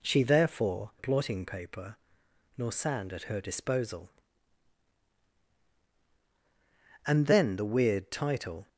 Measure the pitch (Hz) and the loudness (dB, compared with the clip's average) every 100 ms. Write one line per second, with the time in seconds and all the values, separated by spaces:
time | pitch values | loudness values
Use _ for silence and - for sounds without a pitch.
0 | - 143 123 151 165 - 104 95 104 _ | 2 2 6 4 4 2 -2 -2 -8 _
1 | - 135 143 95 90 92 87 - 95 104 | -2 0 0 -6 -6 -10 -10 -12 -14 -16
2 | _ _ _ _ _ - 120 - 156 131 | _ _ _ _ _ -6 -6 -4 -4 -4
3 | 95 90 - 107 95 - - 131 113 87 | -6 -10 -6 -6 -6 -6 -2 -2 -2 -8
4 | 85 _ _ _ _ _ _ _ _ _ | -12 _ _ _ _ _ _ _ _ _
5 | _ _ _ _ _ _ _ _ _ _ | _ _ _ _ _ _ _ _ _ _
6 | _ _ _ _ _ _ _ _ _ - | _ _ _ _ _ _ _ _ _ -10
7 | - 151 143 202 135 95 104 120 120 98 | 2 4 6 6 4 0 0 2 4 2
8 | 92 - 147 135 - 82 98 | -2 -6 -2 -2 -6 -10 -14